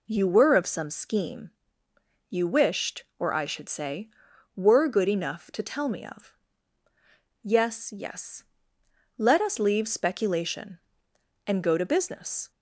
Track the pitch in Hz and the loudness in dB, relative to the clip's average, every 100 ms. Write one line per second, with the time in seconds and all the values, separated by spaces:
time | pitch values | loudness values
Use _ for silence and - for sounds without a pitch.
0 | - 214 190 190 302 220 175 - 147 - | -4 0 4 6 8 6 4 -6 -6 -8
1 | - 214 170 76 - _ _ _ _ _ | -4 -2 -2 -8 -16 _ _ _ _ _
2 | _ _ _ 180 175 262 220 - - - | _ _ _ -2 0 2 2 0 -6 -8
3 | _ _ 170 156 143 - - - 147 151 | _ _ -2 -2 -6 -10 -12 -8 -6 -8
4 | 220 _ _ _ _ - 190 240 311 208 | -10 _ _ _ _ 2 6 6 4 2
5 | 185 208 151 165 - - 202 277 294 202 | 2 0 -2 -8 -10 -10 -8 -4 -4 -4
6 | - - - _ _ _ _ _ _ _ | -8 -16 -20 _ _ _ _ _ _ _
7 | _ _ _ _ 202 226 233 220 - 202 | _ _ _ _ 0 2 2 -4 -12 -10
8 | - - - - _ _ _ _ _ _ | -10 -12 -16 -18 _ _ _ _ _ _
9 | _ - 226 320 415 - 208 208 220 - | _ 0 4 4 2 0 0 0 -2 -4
10 | 180 185 214 170 165 - - 175 _ _ | -4 -2 -2 -2 -4 -8 -12 -18 _ _
11 | _ _ _ _ - 196 170 165 180 349 | _ _ _ _ -4 0 2 0 2 0
12 | - - - - - _ | -2 -8 -10 -10 -12 _